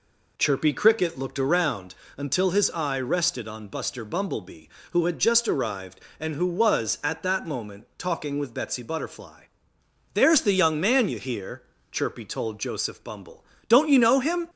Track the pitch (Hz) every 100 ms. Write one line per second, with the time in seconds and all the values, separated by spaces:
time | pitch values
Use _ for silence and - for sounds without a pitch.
0 | _ _ _ - - 135 156 135 214 220
1 | 175 131 131 - 135 175 160 107 92 -
2 | - - 139 180 190 190 196 175 147 135
3 | 127 175 - 127 110 110 104 139 120 127
4 | 107 165 196 127 92 82 78 - - 175
5 | 170 147 226 233 220 151 113 98 95 -
6 | - - 160 147 180 175 226 143 110 -
7 | 147 160 185 190 175 135 104 101 110 -
8 | 180 165 147 143 139 123 113 - 120 160
9 | 123 - 85 78 - _ _ _ _ _
10 | _ 196 285 330 208 190 165 156 190 262
11 | 202 113 131 110 95 127 _ _ _ -
12 | 131 - 104 139 113 107 127 107 - -
13 | - 104 87 - _ _ _ 240 311 269
14 | 233 269 262 349 339